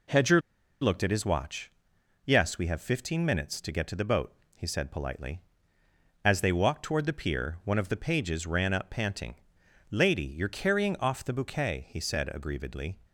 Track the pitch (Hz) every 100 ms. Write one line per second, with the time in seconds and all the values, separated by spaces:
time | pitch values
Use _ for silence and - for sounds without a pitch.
0 | - 139 131 170 - _ _ _ 120 87
1 | 95 104 98 78 71 - - _ _ _
2 | _ _ - 131 82 - 85 80 - 123
3 | - 160 170 92 71 - - 82 76 87
4 | 104 104 62 _ _ _ 87 - 69 -
5 | 69 - 64 87 _ _ _ _ _ _
6 | _ _ 104 95 95 87 104 151 - 156
7 | 151 147 - 67 67 82 101 104 95 -
8 | - 165 92 80 85 85 95 95 - -
9 | 104 92 58 - _ _ _ _ - 107
10 | 190 160 71 73 101 - 190 202 202 -
11 | 127 131 - 127 131 - 131 69 64 85
12 | - 78 69 73 73 69 67 67 76 90
13 | -